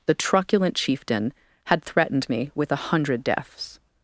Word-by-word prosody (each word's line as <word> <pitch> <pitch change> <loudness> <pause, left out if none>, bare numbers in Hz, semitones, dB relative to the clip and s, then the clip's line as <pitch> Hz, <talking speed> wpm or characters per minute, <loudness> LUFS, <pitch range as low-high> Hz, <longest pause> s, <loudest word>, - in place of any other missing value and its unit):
The 155 - +5
truculent 190 -1 +2
chieftain 120 -3 -1 0.3
had 170 -3 +2
threatened 140 -5 +1
me 125 +5 -2
with 150 -1 -2
a 140 - -2
hundred 140 -8 +1
deaths. - - -4
145 Hz, 150 wpm, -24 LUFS, 130-170 Hz, 0.3 s, The